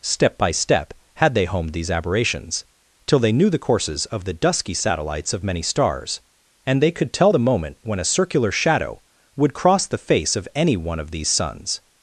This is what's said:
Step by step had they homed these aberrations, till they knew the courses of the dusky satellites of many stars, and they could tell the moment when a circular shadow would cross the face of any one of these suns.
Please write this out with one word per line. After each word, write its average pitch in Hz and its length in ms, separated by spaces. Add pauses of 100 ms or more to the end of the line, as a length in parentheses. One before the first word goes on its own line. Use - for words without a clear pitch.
Step - 320
by 98 140
step 82 460 (200)
had 147 200
they 98 100
homed 82 280
these 82 180
aberrations, 85 720 (400)
till 143 140
they 113 120
knew 170 200
the - 80
courses 82 480
of 95 180
the 95 80
dusky 156 400
satellites 76 580
of 92 120
many 90 180
stars, 87 600 (440)
and 135 160
they 160 100
could 160 220
tell 196 200
the 165 80
moment 101 440
when 107 160
a 87 60
circular 147 480
shadow 78 500 (320)
would 139 200
cross 185 320
the - 120
face - 380
of 92 180
any 151 220
one 82 240
of 76 100
these 80 180
suns. - 520 (220)